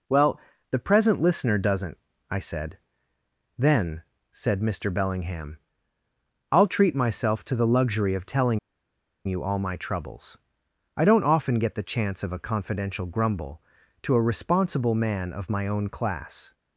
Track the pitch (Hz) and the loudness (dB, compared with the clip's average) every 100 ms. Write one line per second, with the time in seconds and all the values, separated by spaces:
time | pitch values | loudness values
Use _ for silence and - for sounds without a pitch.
0 | _ 135 147 - - _ _ 127 - 208 | _ 4 4 0 -16 _ _ -4 4 4
1 | 214 147 170 170 123 104 101 95 90 - | 6 4 2 2 2 2 2 0 -2 -10
2 | _ _ _ 95 - 80 78 - _ _ | _ _ _ -6 -4 -6 -6 -10 _ _
3 | _ _ _ _ _ - 139 139 87 80 | _ _ _ _ _ 0 2 2 0 -6
4 | _ _ _ - 127 98 110 101 104 92 | _ _ _ -6 -2 0 -2 -2 -2 -2
5 | 95 95 85 82 73 80 _ _ _ _ | -2 -2 -4 -6 -10 -14 _ _ _ _
6 | _ _ _ _ _ 151 170 - 196 135 | _ _ _ _ _ 4 4 4 2 4
7 | 120 - 110 110 - 120 117 123 127 104 | 0 0 -2 -2 -2 0 4 4 2 0
8 | 101 95 90 135 127 113 _ _ _ _ | 0 -2 -2 0 2 0 _ _ _ _
9 | _ _ 98 92 78 101 95 90 - 92 | _ _ -4 -2 -2 -2 -2 -6 -4 -6
10 | 71 55 - - _ _ _ _ _ - | -6 -14 -16 -18 _ _ _ _ _ 0
11 | 170 220 131 156 - 117 107 - 98 123 | 4 4 4 0 2 0 0 -2 -4 -2
12 | 104 92 92 87 - 107 - 101 98 - | -2 -2 -4 -6 -4 -4 -2 -4 -4 -4
13 | 90 98 113 98 71 71 _ _ _ _ | -6 0 0 0 -6 -12 _ _ _ _
14 | - 123 117 113 - 180 185 139 120 113 | 0 2 2 -2 0 0 2 0 0 0
15 | 113 101 90 85 95 101 101 104 101 - | 0 -2 -4 -6 -4 -2 -2 -2 -4 -4
16 | 110 82 65 - - _ _ | -4 -4 -8 -12 -12 _ _